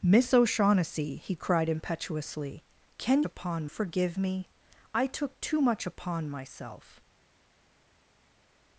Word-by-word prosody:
"Miss 220 +9 +6
O'Shaughnessy," 200 - +4
he 190 - -5
cried 165 0 +1
impetuously, 155 -2 -4 0.3
"can 265 +5 +3
upon 170 -3 -4
forgive 180 0 -2
me? 190 -1 -2 0.4
I 265 - +3
took 275 +1 -5
too 310 -1 +1
much 240 -6 +2
upon 175 -3 -5
myself. 140 -2 -11
180 Hz, 100 wpm, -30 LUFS, 160-215 Hz, 0.4 s, Miss